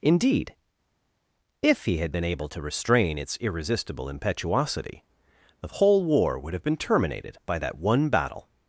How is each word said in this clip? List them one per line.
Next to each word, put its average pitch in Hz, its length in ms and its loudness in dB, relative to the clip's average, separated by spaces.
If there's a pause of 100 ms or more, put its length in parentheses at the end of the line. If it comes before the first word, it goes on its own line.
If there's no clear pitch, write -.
Indeed, 165 540 2 (1080)
if 294 240 2
he 87 120 0
had 80 140 -2
been 85 120 -2
able 78 260 -4
to 80 120 -10
restrain 80 560 0
its 71 220 -10
irresistible 85 680 -4
impetuosity, 92 960 -4 (580)
the - 60 -10
whole 202 360 4
war 95 340 2
would 78 160 -6
have 87 80 -6
been 156 140 0
terminated 85 680 -2
by 85 120 -2
that 69 200 -6
one 120 320 2
battle. 76 400 -2 (180)